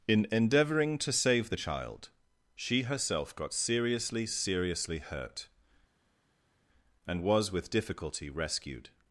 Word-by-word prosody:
In 105 -2 +5
endeavouring 150 +7 +4
to 140 - -1
save 125 -3 +4
the - - -2
child - - -6 0.4
she 125 - +1
herself 135 +2 -2
got - - -6
seriously 115 -1 +1
seriously 90 -6 -1
hurt, - - -9 1.6
and 90 0 -3
was 105 +1 +3
with 90 -2 -4
difficulty 75 - -3
rescued. 70 -3 -5
115 Hz, 110 wpm, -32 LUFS, 90-125 Hz, 1.6 s, In